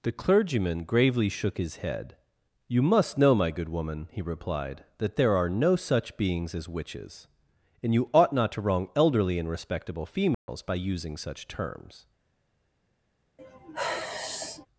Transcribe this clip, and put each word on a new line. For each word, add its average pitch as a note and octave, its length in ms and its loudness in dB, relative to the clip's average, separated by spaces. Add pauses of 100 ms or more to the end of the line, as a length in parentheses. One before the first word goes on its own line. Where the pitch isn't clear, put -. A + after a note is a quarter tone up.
The A#2 80 0
clergyman A2+ 720 2
gravely A#2+ 440 2
shook - 300 -4
his E2+ 200 -4
head. B1 380 -8 (520)
"You B2 140 2
must F#3 360 4
know, C#3 160 8
my F#2 160 4
good D#2+ 180 -4
woman," D#2 420 -6
he G2 120 -8
replied, D2+ 640 -6 (120)
"that G#2+ 220 -4
there A2+ 180 4
are F2 140 2
no C#3+ 260 2
such - 400 -2
beings F2 380 -2
as E2 160 -8
witches, - 580 -10 (540)
and A2+ 100 0
you A#2 220 2
ought E3 180 8
not A#2+ 220 2
to A2 80 -6
wrong F#2+ 340 2
elderly A2+ 420 2
and E2 120 -4
respectable E2 560 -6
females F3 560 -4
by F#2 140 -4
using E2+ 420 -6
such - 300 -12
terms. - 580 -10 (2750)